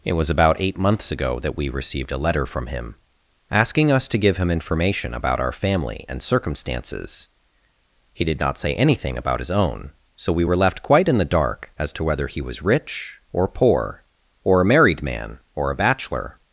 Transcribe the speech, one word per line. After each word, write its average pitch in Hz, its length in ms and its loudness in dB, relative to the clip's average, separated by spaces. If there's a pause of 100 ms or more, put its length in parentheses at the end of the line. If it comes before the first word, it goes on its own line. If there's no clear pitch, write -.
"It - 100 -2
was 80 160 0
about 80 300 4
eight 95 180 -2
months 101 340 2
ago 64 280 -2
that 65 180 -4
we 71 120 -2
received 65 420 -4
a 67 60 -4
letter 73 300 0
from - 200 -6
him, 58 280 -8 (560)
asking 143 400 2
us 131 160 2
to 120 100 0
give 98 200 2
him 90 120 0
information 82 640 -2
about 62 260 -2
our 64 120 -2
family 87 580 -4
and 65 140 -6
circumstances. - 1040 -2 (840)
He - 120 -2
did 78 140 -2
not 69 180 -2
say 76 160 0
anything 78 440 2
about 62 220 -2
his 64 120 -6
own, 69 400 0 (240)
so - 180 -2
we 85 120 2
were 85 120 2
left 92 280 2
quite 170 260 4
in 135 80 4
the 92 80 2
dark 73 520 -2
as 76 160 -2
to - 100 -6
whether 71 240 0
he - 140 -8
was 64 220 -8
rich - 560 -2 (120)
or 90 160 0
poor, 67 560 2 (400)
or 92 180 6
a 90 40 4
married 120 360 6
man 57 380 -6 (160)
or 69 140 -2
a 69 60 -2
bachelor. 82 640 -2 (140)